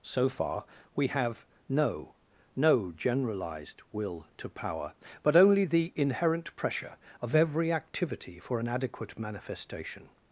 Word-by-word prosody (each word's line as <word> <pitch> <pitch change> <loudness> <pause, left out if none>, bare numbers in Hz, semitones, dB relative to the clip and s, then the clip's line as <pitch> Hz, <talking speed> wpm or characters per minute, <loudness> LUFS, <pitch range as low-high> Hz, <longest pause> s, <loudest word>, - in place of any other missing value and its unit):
So 130 0 +1
far 135 - -3 0.3
we 140 -1 +3
have 120 -4 -2 0.2
no 145 +2 0 0.4
no 130 - +4
generalized 95 - -3
will 90 -7 -5
to - - -8
power, - - -6 0.3
but 150 +2 +4
only 200 +2 +9
the 165 +1 +2
inherent 160 +3 +1
pressure - - -3 0.2
of 120 +5 -2
every 165 +1 +4
activity 155 - -3
for 120 +6 -3
an 115 +1 -2
adequate 125 +1 -4
manifestation. 105 -3 -8
130 Hz, 130 wpm, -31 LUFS, 110-160 Hz, 0.4 s, only